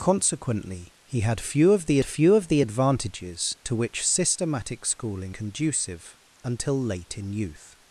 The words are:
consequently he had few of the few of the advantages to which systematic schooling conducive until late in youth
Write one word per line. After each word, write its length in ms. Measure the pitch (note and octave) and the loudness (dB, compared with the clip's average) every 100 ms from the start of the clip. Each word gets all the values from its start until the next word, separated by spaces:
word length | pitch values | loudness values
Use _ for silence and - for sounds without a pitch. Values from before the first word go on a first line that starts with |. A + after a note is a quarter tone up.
consequently 920 | - F#3+ - D#3+ - G#2+ - F2+ F2 _ | 2 2 0 -2 -4 -4 -4 -12 -14 _
he 160 | - A#2+ | -4 0
had 200 | G#2+ A2+ | 0 -2
few 340 | - C#3+ E3+ | 0 4 6
of 120 | G#3 | 6
the 140 | D#3+ C#3 | 4 2
few 320 | B2+ - D#3+ G#3+ | 2 4 6 6
of 120 | F3 | 4
the 140 | D3 | 2
advantages 960 | A#2+ G#2+ C3 C3+ G2 - F2+ E2+ - - | 2 2 2 2 -2 -8 -12 -6 -6 -6
to 100 | - | -4
which 320 | A2+ A#2 - - | -2 -2 -2 -2
systematic 800 | - E3+ - E3+ C#3 - B2 - | 0 0 0 -2 -4 -6 -8 -6
schooling 500 | - A#2 F#2+ F#2 | -4 -6 -6 -8
conducive 880 | F#2 G#2+ G2+ D#3 C3+ - E2+ - - _ _ | -8 -8 -4 -2 -2 -6 -10 -16 -20 _ _
until 380 | B2 A#2+ - C3+ | -6 -4 -2 -2
late 340 | A#2+ F#2 E2+ - | -2 -4 -8 -10
in 160 | G2+ | -6
youth 440 | G#2 G2 D2+ - - _ | -4 -6 -8 -20 -20 _